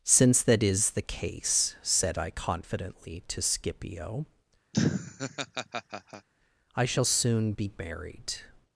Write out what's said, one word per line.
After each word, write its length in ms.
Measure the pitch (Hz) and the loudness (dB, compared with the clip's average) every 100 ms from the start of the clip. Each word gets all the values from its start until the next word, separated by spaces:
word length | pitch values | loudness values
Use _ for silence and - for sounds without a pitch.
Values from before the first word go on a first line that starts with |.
Since 380 | - - 127 123 | 6 8 8 6
that 220 | - 113 | 6 4
is 280 | 104 95 - | 4 4 0
the 100 | - | -2
case, 720 | - - 85 82 - - - - | -8 -6 -6 -6 -2 0 0 -4
said 360 | - - 90 82 | -2 0 0 -2
I 120 | 85 | -6
confidently 920 | - - 85 - 101 95 - - 85 - | -4 -4 -4 -4 -6 -6 -12 -12 -14 -8
to 140 | - | -4
Scipio, 840 | - - - - - 87 85 127 156 _ _ _ _ - - - - - 135 - 131 - 113 117 - 101 _ 101 _ _ _ _ _ | -2 -2 -4 -6 -10 -10 -8 -8 -10 _ _ _ _ 2 2 0 -8 -10 -10 -8 -8 -8 -8 -10 -8 -14 _ -20 _ _ _ _ _
I 100 | - | -4
shall 200 | 123 - | -2 0
soon 480 | 123 - 120 113 110 | 0 2 2 2 0
be 220 | 104 101 - | -2 -6 -6
married. 580 | 85 82 85 - - - - - _ | -10 -10 -12 -12 -10 -12 -14 -20 _